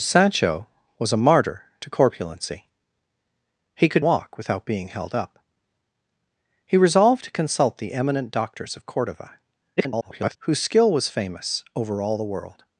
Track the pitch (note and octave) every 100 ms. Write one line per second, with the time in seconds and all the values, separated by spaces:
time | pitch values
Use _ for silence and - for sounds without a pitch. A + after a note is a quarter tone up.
0 | - F3 G3 - F2+ D#2+ - _ _ _
1 | A2 A2 B2+ D#3+ G#2+ - - _ - -
2 | B2+ - E2+ D#2+ - D2 _ _ _ _
3 | _ _ _ _ _ _ _ - E3 E3
4 | D#3 D3+ - - A2 G2+ - G#2 F2+ G#2+
5 | E2+ B2 F#2+ _ _ _ _ _ _ _
6 | _ _ _ _ _ _ _ F#3+ F3+ F#3
7 | A3 B3+ - - D#3 - C3 - G#2+ C3
8 | C#3 C#3 A#2+ A2+ A2 - - - - C#3
9 | A2+ E2 - _ _ _ _ - C#3 A2+
10 | - - G2+ - - D3 - A3 A3+ D3+
11 | - - F#2+ E2+ - - _ C3+ G#2+ G2+
12 | G2+ G#2+ G#2+ F#2+ F2+ - _